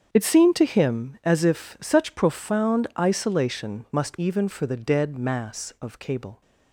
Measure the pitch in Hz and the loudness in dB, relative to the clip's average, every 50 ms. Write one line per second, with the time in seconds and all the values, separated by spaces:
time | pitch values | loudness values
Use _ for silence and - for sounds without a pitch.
0 | _ _ _ 220 - - - 320 339 349 349 - 330 - - 214 156 127 117 117 | _ _ _ 0 2 4 6 6 6 6 6 4 0 2 4 2 2 2 0 -2
1 | 117 131 139 - _ 170 170 156 165 170 156 - - - - - - - - 311 | -6 -8 -12 -4 _ 2 2 4 4 2 2 2 -6 -18 -18 -16 -4 2 2 2
2 | 311 - _ - - 165 - - - - 214 214 220 226 226 233 233 - _ - | 2 0 _ 0 0 0 0 -2 -6 -4 -2 0 0 0 0 0 -2 -4 _ 0
3 | 175 185 196 - - 220 196 165 131 123 - - - 107 101 110 117 _ - 147 | 0 0 0 0 -2 -2 0 0 0 0 -2 -6 -8 -8 -8 -10 -10 _ -2 -2
4 | 143 - - - 170 185 180 202 202 196 - - 151 120 131 120 117 147 147 147 | -2 -2 -4 -4 -4 -2 0 0 -2 -2 -2 -6 -4 -4 -4 -6 -2 0 0 0
5 | 147 147 143 127 123 127 131 123 113 107 104 - - - - _ - 113 - _ | 0 -2 -4 -6 -4 -2 -2 -4 -6 -8 -10 -12 -12 -14 -12 _ -14 -14 -14 _
6 | - - 135 123 120 95 110 _ _ _ _ _ _ _ | -8 -8 -6 -6 -8 -12 -16 _ _ _ _ _ _ _